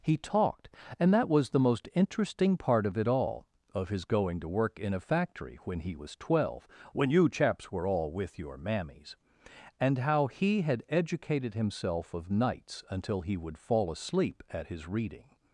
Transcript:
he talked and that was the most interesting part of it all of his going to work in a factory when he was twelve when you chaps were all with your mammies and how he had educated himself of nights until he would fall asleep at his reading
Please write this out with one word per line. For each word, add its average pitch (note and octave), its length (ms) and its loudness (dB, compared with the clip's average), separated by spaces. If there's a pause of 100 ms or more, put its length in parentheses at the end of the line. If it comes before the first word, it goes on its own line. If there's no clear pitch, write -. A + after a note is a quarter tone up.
he D#3 160 2
talked - 520 0 (300)
and F3+ 140 6
that A3+ 160 4
was D3+ 200 4
the C#3+ 100 2
most B2 340 4
interesting F#3+ 640 2
part A2+ 300 2
of G2 120 0
it A2 100 2
all A#2 380 -2 (280)
of F#2 160 -2
his G2 160 -4
going F#2+ 340 0
to D#2+ 80 -8
work G#2+ 320 -2
in G2 140 -2
a F#2 60 -2
factory D#3 640 -4
when F2 180 -4
he E2+ 140 -6
was D2 220 -12
twelve C#3 520 -2 (260)
when C#3 160 0
you D#3+ 220 6
chaps - 420 0
were F2+ 160 -2
all E2 240 0
with F#2 260 -6
your C#2+ 200 -10
mammies F2+ 580 -6 (680)
and C3 180 2
how D3 280 2
he G3 360 0
had C3 260 0
educated D3+ 680 -2
himself G2+ 580 -2
of F2 160 -8
nights - 640 -2
until F#2 300 -4
he F#2 160 -4
would D#2+ 200 -8
fall A2 320 0
asleep - 640 -4
at D#2+ 160 -8
his E2 220 -10
reading G2 480 -8 (160)